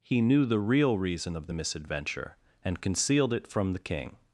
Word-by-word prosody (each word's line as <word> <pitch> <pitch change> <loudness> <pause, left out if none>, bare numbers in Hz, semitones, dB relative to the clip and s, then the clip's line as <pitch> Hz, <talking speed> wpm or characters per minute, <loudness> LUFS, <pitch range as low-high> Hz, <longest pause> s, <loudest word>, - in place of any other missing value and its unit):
He 125 -3 +1
knew 135 +5 +6
the 115 -3 +2
real 125 +3 +4
reason 90 -2 -3
of 75 -2 -9
the 85 - -8
misadventure, 75 -2 -5 0.3
and 90 -2 -4
concealed 120 +8 +3
it - - -4
from 95 -3 -1
the 95 - -6
king. 95 - -7
95 Hz, 195 wpm, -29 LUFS, 85-120 Hz, 0.3 s, knew